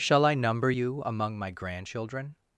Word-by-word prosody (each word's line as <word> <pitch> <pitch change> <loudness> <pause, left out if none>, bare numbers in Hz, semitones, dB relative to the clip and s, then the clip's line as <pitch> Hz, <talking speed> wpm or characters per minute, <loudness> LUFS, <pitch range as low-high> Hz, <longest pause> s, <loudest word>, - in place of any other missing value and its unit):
Shall 145 0 +7
I 150 - +7
number 120 -1 +2
you 125 +2 0
among 110 -1 -2
my 95 -2 -5
grandchildren?" 110 - -7
115 Hz, 165 wpm, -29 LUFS, 105-135 Hz, -, Shall